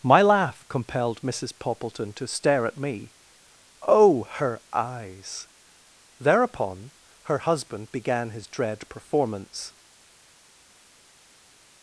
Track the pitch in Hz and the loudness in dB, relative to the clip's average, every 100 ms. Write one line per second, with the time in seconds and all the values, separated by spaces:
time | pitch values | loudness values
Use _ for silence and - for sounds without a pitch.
0 | 131 151 202 202 160 - - 139 113 131 | 8 8 8 4 2 -6 -8 -8 -4 -4
1 | 120 113 127 - 123 - 127 117 117 - | -4 -4 -6 -6 -10 -8 -6 -6 -8 -8
2 | 104 - 123 - 147 139 113 - 143 107 | -8 -8 -10 -2 2 2 0 -4 -8 -8
3 | 110 _ - _ _ _ _ _ - 214 | -12 _ -20 _ _ _ _ _ 4 8
4 | 208 135 104 - 139 113 _ - 117 123 | 8 6 -2 -4 -4 -4 _ -4 -4 -8
5 | 101 95 95 - - _ _ - _ _ | -12 -14 -16 -16 -16 _ _ -20 _ _
6 | _ _ 127 202 247 - 101 92 120 _ | _ _ 2 4 2 -2 -6 -6 -16 _
7 | - _ - 151 - 165 - 107 110 131 | -20 _ -4 -2 0 -2 -4 -12 -10 -8
8 | 135 120 117 107 104 - 113 107 - - | -2 -2 -4 -10 -12 -4 -4 -4 -12 -18
9 | - 151 123 101 95 - - - _ _ | -4 0 0 -4 -10 -14 -16 -18 _ _
10 | _ _ _ _ _ _ _ _ _ _ | _ _ _ _ _ _ _ _ _ _
11 | _ _ _ _ _ _ _ _ | _ _ _ _ _ _ _ _